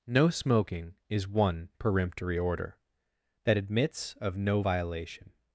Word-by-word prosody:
"No 135 +7 +6
smoking" 100 - 0
is 105 -2 -1
one 95 -5 +1
peremptory 90 -5 0
order 85 -1 -2 0.6
that 110 - +5
admits 110 +10 -1
of 100 -3 -4
no 100 +1 +2
violation. 90 -4 -3
100 Hz, 120 wpm, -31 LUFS, 90-110 Hz, 0.6 s, No